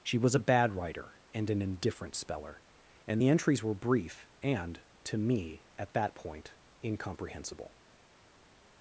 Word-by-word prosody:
She 125 - +2
was 125 +2 +5
a 140 - +7
bad 120 -5 +5
writer 90 -4 -7
and 110 -1 -2
an 105 -2 +2
indifferent 95 -2 -3
speller, - - -6 0.4
and 110 +1 +1
the 130 +2 +6
entries 150 -5 +5
were 110 -1 0
brief, 120 +4 -1
and, 85 -12 -1 0.2
to - - -3
me, 105 -8 -1
at - - -8
that - - 0
point, - - -13 0.3
incomprehensible. 110 -2 -7
110 Hz, 145 wpm, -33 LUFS, 95-125 Hz, 0.4 s, a